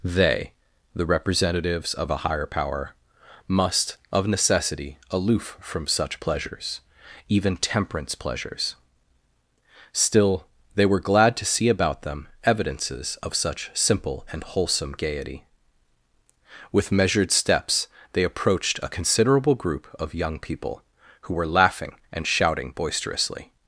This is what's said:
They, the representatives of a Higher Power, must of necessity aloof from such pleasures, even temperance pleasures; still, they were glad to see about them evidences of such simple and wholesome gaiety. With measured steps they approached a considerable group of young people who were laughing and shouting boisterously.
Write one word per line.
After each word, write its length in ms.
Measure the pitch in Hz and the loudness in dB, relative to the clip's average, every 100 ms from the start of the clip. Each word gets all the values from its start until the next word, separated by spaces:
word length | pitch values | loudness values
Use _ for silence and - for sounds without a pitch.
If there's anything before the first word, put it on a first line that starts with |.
They, 500 | 90 87 87 53 - _ _ _ _ | 0 4 4 2 -4 _ _ _ _
the 100 | - | -4
representatives 880 | 82 82 - 90 90 87 85 85 - | 0 0 2 2 2 0 -2 -4 -4
of 160 | - 78 | -6 -4
a 80 | 73 | -2
Higher 300 | - 78 73 | -2 -2 -2
Power, 460 | 85 71 69 69 _ _ _ - - - | -4 -2 -4 -8 _ _ _ -20 -20 0
must 500 | 92 92 - - - _ | 2 2 0 -2 -8 _
of 160 | 98 98 | -2 0
necessity 720 | 98 - 92 - 76 71 - - | 0 2 2 0 -6 -10 -12 -6
aloof 460 | 92 98 110 - - | -2 2 0 0 -16
from 240 | - 87 | -10 -8
such 340 | 73 - 76 - | -4 -2 -2 -4
pleasures, 600 | - 73 - - - - _ _ - - _ | -4 -4 -6 -10 -10 -10 _ _ -20 -20 _
even 260 | 104 98 | 0 2
temperance 600 | 90 - 110 98 82 69 | -2 -2 -2 -2 -6 -6
pleasures; 600 | - 73 60 - - - - _ _ _ _ _ _ _ _ _ - - | -8 -6 -6 -8 -6 -8 -8 _ _ _ _ _ _ _ _ _ -20 -10
still, 540 | - - 110 101 92 - _ _ | -2 4 6 4 2 -6 _ _
they 140 | 101 101 | 2 4
were 120 | 98 | 4
glad 380 | - 104 113 - | 4 6 6 4
to 80 | |
see 240 | 95 - 117 | -2 0 2
about 320 | 101 82 71 | 4 2 0
them 280 | - 73 73 - | -6 -8 -12 -2
evidences 760 | - 110 76 69 - 64 - - | 0 2 -2 -4 -8 -6 -8 -8
of 140 | - | -6
such 340 | - - 73 - | -4 -4 -6 -8
simple 500 | - - 101 - 67 - | -2 2 2 0 -8 -8
and 120 | 80 | -12
wholesome 520 | - 98 85 - 71 | -4 -2 0 -2 -4
gaiety. 500 | 67 78 73 65 69 _ _ _ _ _ _ _ _ _ _ _ - - | -4 -4 -4 -8 -12 _ _ _ _ _ _ _ _ _ _ _ -20 -2
With 200 | 101 - | 0 2
measured 400 | 98 95 107 92 | 2 4 2 2
steps 560 | - - 82 - - - - - | 2 2 0 2 -4 -4 -14 -6
they 100 | 92 | -2
approached 560 | 90 - - 92 - - | -2 0 0 2 0 -4
a 80 | - | -6
considerable 640 | - 80 - 113 139 135 | -4 0 2 4 4 4
group 320 | 135 90 73 - - | 0 0 -4 -8 -8
of 160 | 82 | -8
young 240 | 82 82 78 | -4 -4 -4
people 420 | - 76 - - _ _ - _ | -8 -6 -6 -8 _ _ -20 _
who 140 | - | -4
were 120 | 85 85 | -2 2
laughing 460 | 92 92 - - - _ | 6 6 4 -10 -12 _
and 120 | - | -6
shouting 460 | 78 - 85 76 65 | -2 2 2 2 -6
boisterously. 800 | - 78 - - - - - - _ | -6 -4 -4 -6 -4 -4 -6 -14 _